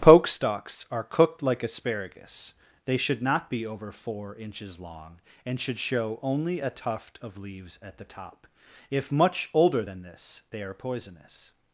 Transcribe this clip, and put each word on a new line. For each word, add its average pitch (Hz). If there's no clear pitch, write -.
Poke 165
stalks -
are 117
cooked 160
like 127
asparagus. -
They 131
should 127
not 139
be 113
over 107
four 104
inches 104
long, 82
and 127
should 120
show 113
only 151
a 135
tuft -
of 101
leaves 95
at 98
the -
top; -
if 139
much 160
older 151
than 92
this, -
they 107
are 98
poisonous. 110